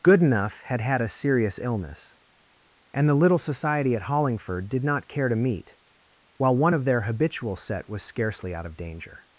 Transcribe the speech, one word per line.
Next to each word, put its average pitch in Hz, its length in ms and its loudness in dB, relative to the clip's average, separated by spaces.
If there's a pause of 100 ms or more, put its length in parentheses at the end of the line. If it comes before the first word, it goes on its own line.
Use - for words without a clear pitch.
Goodenough 143 600 4
had 123 180 -4
had 123 200 0
a 113 60 0
serious 120 520 0
illness; 98 560 -6 (800)
and 143 140 2
the 147 80 4
little 175 220 6
society 147 580 0
at 104 80 -6
Hollingford 117 640 -2
did 127 160 -2
not 143 240 -2
care 135 220 -2
to 117 60 2
meet 113 420 -2 (600)
while 127 200 2
one 160 160 4
of 143 140 0
their 123 160 2
habitual 113 560 -2
set - 320 -6
was 104 120 -6
scarcely 101 540 -4
out 85 100 -8
of 80 120 -12
danger. 82 480 -12 (120)